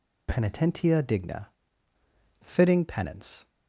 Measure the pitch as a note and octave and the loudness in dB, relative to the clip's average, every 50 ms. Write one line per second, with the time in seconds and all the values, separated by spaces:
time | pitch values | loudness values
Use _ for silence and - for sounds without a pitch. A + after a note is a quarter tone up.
0 | _ _ _ _ _ - - B2 A2 G2+ - - D#3+ E3+ - - - E3 D#3+ D#3+ | _ _ _ _ _ -4 -2 -2 -2 -2 -2 0 0 0 0 0 2 2 2 2
1 | C#3 - A2 F#2+ F#2 E2+ D#2 D#2+ G2+ _ _ _ _ _ _ _ _ _ _ _ | 2 0 -2 -2 -2 -6 -10 -10 -12 _ _ _ _ _ _ _ _ _ _ _
2 | _ _ _ _ _ _ _ _ - - - - F3+ F3 F3+ F3+ E3 - - A#2 | _ _ _ _ _ _ _ _ -20 -2 4 4 6 6 6 2 0 -2 -4 -4
3 | F2+ D#2 D#2 F#2 - - - - - _ _ _ _ | -4 -4 -6 -10 -10 -10 -10 -12 -16 _ _ _ _